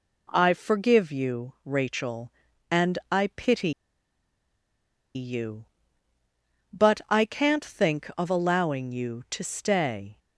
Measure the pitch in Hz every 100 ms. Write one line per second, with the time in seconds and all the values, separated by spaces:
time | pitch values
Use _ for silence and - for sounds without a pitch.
0 | _ _ - 180 180 180 - 214 240 233
1 | 160 139 131 123 123 _ 135 139 131 -
2 | 127 117 120 _ _ _ _ 170 175 180
3 | _ 190 202 - - 240 180 - _ _
4 | _ _ _ _ _ _ _ _ _ _
5 | _ 131 123 123 110 107 113 _ _ _
6 | _ _ _ _ _ _ _ 180 214 214
7 | - 214 220 - 294 302 - - 175 151
8 | - - 175 180 175 175 170 135 127 123
9 | 120 117 - - 185 - - 190 143 107
10 | 101 107 _